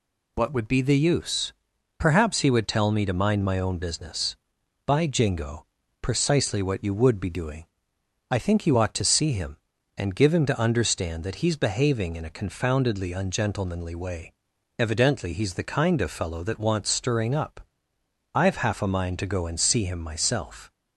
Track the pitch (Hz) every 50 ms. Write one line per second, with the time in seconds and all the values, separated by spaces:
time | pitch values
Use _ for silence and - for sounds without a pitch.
0 | _ _ _ _ _ _ _ - 117 147 151 120 107 - 131 131 127 135 143 139
1 | 151 170 165 95 - - - - - - - _ _ _ _ _ _ _ _ _
2 | - 160 143 196 233 214 - - - 143 123 117 104 - - 113 107 107 107 107
3 | 104 95 90 90 98 104 104 101 98 95 95 95 92 92 92 85 90 85 90 -
4 | 95 82 - - - - - _ _ _ _ _ _ _ _ _ _ - 139 151
5 | 170 151 123 - 120 101 92 80 73 71 78 - _ _ _ _ _ _ _ _
6 | - - 113 - - - 147 139 - - - 104 95 92 95 - - 101 98 104
7 | 123 131 117 92 92 90 85 90 82 78 73 78 82 _ _ _ _ _ _ _
8 | _ _ _ _ _ _ 131 - - - 214 208 - 175 131 113 110 104 _ -
9 | 104 - - - 151 156 123 95 82 71 71 _ _ _ _ _ _ _ _ -
10 | 101 101 95 - 135 151 170 175 143 - 127 - 117 117 113 120 113 - - -
11 | 95 85 82 82 85 95 92 - - 175 160 143 139 110 95 110 143 151 139 110
12 | 95 82 82 82 80 - - - 107 92 - - - 127 131 135 131 123 104 98
13 | 95 90 87 95 98 95 87 - 107 104 98 101 95 90 85 87 85 85 85 85
14 | 90 92 87 82 87 - _ _ _ _ _ _ _ _ _ - 120 107 113 98
15 | 123 143 139 - - 87 80 87 110 95 90 - - - - 143 151 180 180 135
16 | 95 76 - - 98 82 82 82 87 104 113 - 107 110 107 107 98 - - -
17 | - 127 120 113 110 113 135 156 139 - _ - - _ _ _ _ _ _ _
18 | _ _ _ _ _ _ - 123 160 190 - - - 117 95 - 107 98 92 95
19 | 92 90 92 - 107 90 98 92 85 85 85 85 - - - 123 101 90 92 85
20 | 80 80 78 78 - - 127 104 82 - - - - - _ _ _ _ _